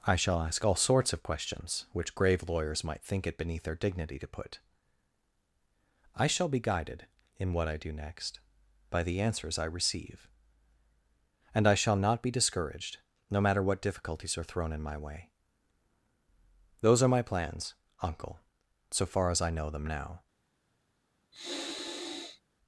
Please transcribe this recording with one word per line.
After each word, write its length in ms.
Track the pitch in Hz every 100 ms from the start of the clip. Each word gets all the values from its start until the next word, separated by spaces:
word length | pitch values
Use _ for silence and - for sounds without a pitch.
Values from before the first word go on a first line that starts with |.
I 100 | -
shall 260 | 90 - 85
ask 240 | 80 -
all 100 | 104
sorts 380 | 95 - 131 131
of 80 | -
questions 640 | - 78 - - - - -
which 220 | 87 87
grave 340 | - 95 92 -
lawyers 340 | 85 78 78
might 200 | 82 73
think 240 | - 98 85
it 100 | -
beneath 260 | 82 82
their 120 | -
dignity 420 | 80 101 90 78 67
to 80 | -
put. 300 | - - - _ _ _ _ _ _ _ _ _ _ _ _ _ _ _
I 100 | - 147
shall 200 | - 175
be 120 | 131
guided, 460 | 113 90 78 62 - _ _ _
in 160 | 92
what 140 | 85 80
I 100 | 78
do 140 | -
next, 480 | 76 76 - - - _ _ _ _ _
by 140 | 87
the 180 | 85 90
answers 380 | 110 104 82 82
I 60 |
receive. 600 | 80 87 - 90 - - - _ _ _ _ _ _ _ _ _ _ _ _
And 140 | 110 104
I 80 |
shall 220 | 101 - 101
not 240 | 98 117
be 100 | 127
discouraged, 680 | 123 - 95 76 - - - _ _ _
no 120 | 101
matter 200 | 101 98
what 200 | 95 98
difficulties 560 | 101 - - 80 - -
are 60 |
thrown 280 | 80 90 82
in 100 | 78
my 160 | 76 76
way. 340 | 76 78 87 _ _ _ _ _ _ _ _ _ _ _ _ _ _ _
Those 220 | 110 120
are 60 | 127
my 120 | 127
plans, 520 | 117 95 80 85 - - _ _
uncle, 380 | 85 80 - - _ _ _ _ _
so 140 | -
far 240 | 92 98 90
as 120 | 85
I 80 | 85
know 200 | 80 76
them 160 | 76
now." 360 | 76 76 71 85 _ _ _ _ _ _ _ _ _ _ _ - 339 285 285 285 - - 339 294 - - _ _